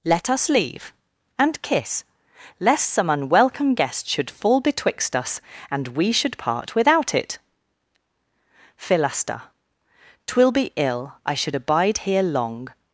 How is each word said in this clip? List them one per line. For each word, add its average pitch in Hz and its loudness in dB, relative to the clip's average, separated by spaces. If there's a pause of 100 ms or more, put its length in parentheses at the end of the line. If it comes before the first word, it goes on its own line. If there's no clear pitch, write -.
Let 170 2
us 262 0
leave, - 0 (440)
and 294 2
kiss: - -4 (540)
Lest 233 2
some 190 0
unwelcome 180 4
guest - -2
should - -4
fall 247 2
betwixt - -2
us, - -6 (280)
And 139 -4
we 160 0
should 240 -2
part - -4
without 285 2
it. - -4 (1400)
Philaster 139 -2 (840)
'Twill 254 4
be 254 0
ill 131 -4
I 147 -2
should 139 -4
abide 165 0
here 190 2
long. 123 -4 (240)